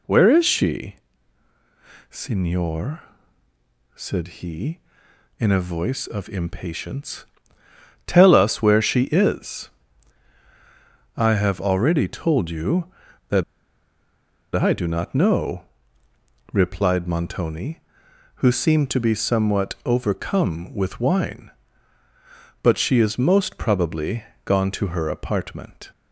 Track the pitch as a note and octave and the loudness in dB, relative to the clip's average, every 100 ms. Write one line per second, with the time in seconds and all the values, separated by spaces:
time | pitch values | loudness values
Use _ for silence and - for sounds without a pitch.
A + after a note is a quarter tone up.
0 | - G2+ F#3+ D#4+ E4 - E2+ B1+ - - | 2 4 6 4 2 0 -2 -2 -10 -16
1 | _ _ _ _ _ _ _ _ - - | _ _ _ _ _ _ _ _ -20 -20
2 | _ - - G#2 F2 F2+ E2+ D#2+ G#2+ D#3+ | _ -14 -6 -2 0 0 -2 -4 -6 -8
3 | - _ _ _ _ _ _ _ _ - | -16 _ _ _ _ _ _ _ _ -18
4 | - F#2 E2+ - F2+ D#2+ B2 E3+ _ _ | -6 -6 -6 -10 -10 -6 -6 -8 _ _
5 | _ _ _ _ A2 G2 F2+ E2+ F#2 C3 | _ _ _ _ 2 2 0 -2 -2 -4
6 | - G#2 - G2 E2+ - E2+ E2 F2 B2+ | -6 -8 -6 -6 -6 -6 -8 -8 -8 -10
7 | - - - _ _ _ _ - - _ | -10 -16 -18 _ _ _ _ -20 -20 _
8 | - F3 F#3+ A#2 G#2 - G#2+ G#2+ G#2+ B2+ | 2 6 8 8 4 2 4 4 2 0
9 | B2 D#3+ F#3 - - - - _ _ _ | 0 2 2 -2 -10 -14 -16 _ _ _
10 | _ _ _ _ _ _ - _ _ _ | _ _ _ _ _ _ -20 _ _ _
11 | _ - A2+ G#2 G2+ F#2 G2+ F#2+ B2 E3+ | _ -2 0 2 0 0 0 2 2 2
12 | F#2+ - E3+ C#3+ E2+ D#2+ E2+ F3 - _ | 0 -2 0 0 0 -4 0 -2 -4 _
13 | - _ _ G2+ E2+ _ _ _ _ _ | -20 _ _ -2 -2 _ _ _ _ _
14 | _ _ _ _ _ F2+ F#3 C3 F2 E2 | _ _ _ _ _ -2 0 0 -2 -2
15 | F2+ C3 G3+ C#3+ D2 F2 - _ _ _ | -2 0 0 0 -2 -8 -12 _ _ _
16 | _ _ _ _ - G2+ F2+ - F#2+ F#2 | _ _ _ _ -4 0 0 2 0 0
17 | F2 E2+ E2+ - D#2+ D#2 A#2 D#3+ _ _ | 0 -2 -2 -4 -6 -6 -8 -10 _ _
18 | _ _ _ _ B2+ - - D#3 C#3 B2+ | _ _ _ _ 0 2 2 2 2 0
19 | A2+ A2 - A2+ G#2+ G2+ G2 - - B2 | 0 -2 0 0 2 0 -2 -6 -2 0
20 | A2 F#2+ - G3 B2 D#2+ F2 A#2+ F#2+ - | 0 -2 -2 0 0 -2 -6 -4 -4 -2
21 | B2 F#3+ A2 - - _ _ _ _ _ | 0 0 -2 -8 -18 _ _ _ _ _
22 | _ _ - - - _ A#2+ G#2+ - B2 | _ _ -20 -20 -20 _ 2 2 2 2
23 | G#2+ - C#3 G3 - - - F#2+ E2 D#2+ | 2 0 2 2 0 -6 -2 0 0 -2
24 | D2+ A2+ - _ - G2 F#2+ - F#2 F2 | -4 -6 -10 _ -2 0 0 -2 -4 -2
25 | D#2 D#2+ - G#2 - D2+ D2 - - _ | -4 -6 -4 -4 -4 -12 -14 -18 -20 _
26 | _ | _